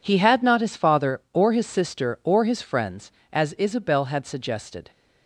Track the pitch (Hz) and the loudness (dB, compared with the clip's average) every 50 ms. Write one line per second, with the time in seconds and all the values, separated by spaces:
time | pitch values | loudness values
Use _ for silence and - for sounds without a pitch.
0 | _ - 202 185 190 220 254 247 247 247 240 233 226 202 - - - 160 151 147 | _ 2 2 4 6 4 4 4 4 2 2 2 0 -4 -4 0 2 2 2 4
1 | 143 135 131 - _ _ _ 170 196 233 220 233 220 - - 196 175 - - - | 2 -2 -4 -4 _ _ _ 2 2 2 2 0 -2 -2 -2 -2 -2 -2 -4 -4
2 | 135 120 113 _ _ 165 185 220 226 220 247 - - - - 127 110 95 90 101 | -4 -4 -4 _ _ 0 2 2 2 0 -2 -4 -6 -4 -2 -2 -2 -4 -8 -12
3 | - - _ _ _ _ - 151 156 147 170 - 196 208 202 247 196 165 147 139 | -16 -20 _ _ _ _ -2 -2 -2 -2 -2 -4 -4 -2 -2 -4 -2 0 0 0
4 | 139 131 151 143 131 - - 135 - 135 113 104 - - - 90 78 - _ _ | 0 -2 -4 -6 -6 -6 -12 -8 -6 -6 -8 -8 -8 -12 -16 -16 -16 -16 _ _
5 | _ _ _ _ _ | _ _ _ _ _